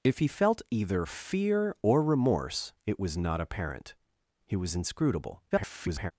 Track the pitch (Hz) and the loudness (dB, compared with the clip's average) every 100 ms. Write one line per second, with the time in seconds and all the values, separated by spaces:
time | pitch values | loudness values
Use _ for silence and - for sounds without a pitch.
0 | 127 - 147 - 202 226 - 113 98 95 | 0 2 -2 2 2 2 -2 -2 0 0
1 | 85 - - 190 202 208 208 - 208 147 | 0 -6 -4 0 2 2 0 0 4 4
2 | 151 143 123 85 65 - - _ - - | 4 4 4 2 0 -8 -10 _ -6 -2
3 | 95 80 85 80 80 - 80 65 - - | -2 0 0 0 -2 -4 -6 -6 -14 -20
4 | _ _ _ _ _ 98 90 87 85 - | _ _ _ _ _ -2 -2 -2 -4 0
5 | 156 87 - - _ 196 - - 180 151 | 0 0 -4 -12 _ -2 -2 -6 -4 -4
6 | - | -6